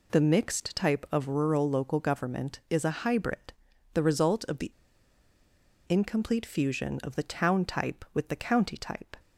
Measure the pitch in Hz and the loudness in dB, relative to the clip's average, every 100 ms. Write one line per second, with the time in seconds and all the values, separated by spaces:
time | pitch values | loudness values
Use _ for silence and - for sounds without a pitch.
0 | _ 165 151 175 - - - - 170 143 | _ 4 6 4 2 -6 -6 -2 0 0
1 | - 151 135 143 151 151 147 139 131 151 | -2 -4 -2 0 2 2 2 0 0 -2
2 | 151 143 127 127 135 - _ 165 160 151 | 0 -2 -4 -6 -6 -10 _ -2 0 -2
3 | 233 240 - - - _ _ _ _ 170 | -2 -2 -2 -8 -12 _ _ _ _ 2
4 | 156 147 160 226 - 151 - _ _ _ | 2 4 4 2 -2 -6 -6 _ _ _
5 | _ _ _ _ _ _ _ _ _ 180 | _ _ _ _ _ _ _ _ _ 2
6 | 202 220 220 233 - - 139 127 - 139 | 2 -2 0 -2 -2 -2 0 0 -4 -4
7 | - 131 - - 175 190 180 - 127 - | -6 -6 -6 0 2 2 0 -2 -4 -6
8 | - 156 - - - 240 196 - - - | -4 -4 -4 -8 0 2 2 -4 -10 -10
9 | - - _ | -10 -20 _